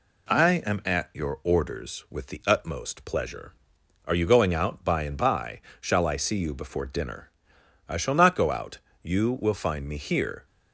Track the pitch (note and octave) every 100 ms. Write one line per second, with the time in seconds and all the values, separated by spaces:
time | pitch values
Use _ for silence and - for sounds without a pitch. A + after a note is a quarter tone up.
0 | _ _ - A#2 E3+ F3 - G#2 - F2
1 | - - C#2+ C2+ F2 F2 - A1 A#1 -
2 | - C#2+ C2+ - - G#2 E2 C2+ G#1+ -
3 | - C#2+ A#1+ - G1+ _ _ _ _ _
4 | - F2 E2+ A#2+ F#2+ E2 F#2+ - - D#2+
5 | D2+ C#2+ B2+ F2 A1+ - - - - F#2
6 | E2+ D2 - G#2 E2 C2+ - C#2 C2+ D2+
7 | C#2 G1+ - _ _ _ _ _ - -
8 | - C#3+ F3+ - D#2+ B1 G1+ - _ _
9 | D#2+ F#2+ A2+ B2+ G#2+ G2 F2 D2+ C#2 D2+
10 | - D#3+ A#1+ G1+ _ _ _